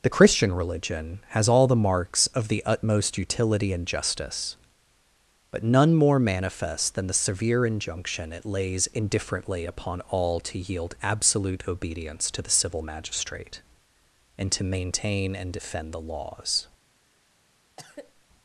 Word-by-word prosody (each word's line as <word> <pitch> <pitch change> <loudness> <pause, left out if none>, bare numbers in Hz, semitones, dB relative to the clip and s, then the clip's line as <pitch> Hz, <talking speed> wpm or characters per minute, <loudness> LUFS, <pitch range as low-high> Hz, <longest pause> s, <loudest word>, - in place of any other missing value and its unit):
The - - +4
Christian 180 - +7
religion 85 +1 -6
has 110 +1 +2
all 130 +2 +8
the 130 - +4
marks 95 -4 +3
of 130 -5 -3
the 110 -1 -1
utmost 105 -2 +1
utility 100 0 0
and 85 -1 -5
justice: 90 - -2 1.0
but - - -7
none 135 +7 +6
more 145 -4 +6
manifest 95 -5 -1
than 95 - -4
the 95 - +3
severe 115 +4 +1
injunction 90 -6 -4
it 85 +5 -13
lays 95 -2 0
indifferently 100 -5 -4
upon 85 +1 -8
all 85 -3 -1
to 95 - -7
yield 90 -2 -7
absolute 100 -2 +2
obedience 85 -4 -4
to - - -6
the - - -13
civil 80 - +4
magistrate, 80 0 -7 0.8
and 95 0 -5
to 100 - +1
maintain 95 +1 -2
and 90 -3 -8
defend 80 0 -9
the 80 - -9
laws. 80 0 -3
95 Hz, 135 wpm, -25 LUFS, 90-110 Hz, 1.0 s, all